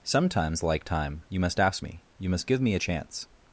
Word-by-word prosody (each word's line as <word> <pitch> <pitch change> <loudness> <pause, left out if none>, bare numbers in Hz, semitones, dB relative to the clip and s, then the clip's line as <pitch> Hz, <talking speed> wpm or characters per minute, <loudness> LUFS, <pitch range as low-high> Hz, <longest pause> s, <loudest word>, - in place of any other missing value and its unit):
Sometimes, 85 - +2
like 80 -2 +1
time, 75 -1 -3
you 95 -1 -4
must 90 +1 +1
ask 95 -1 +3
me, 85 - -12
you 95 -1 -4
must 90 -1 -1
give 130 0 +3
me 115 -6 +3
a - - +2
chance." 85 -4 -3
90 Hz, 220 wpm, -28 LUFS, 80-95 Hz, -, ask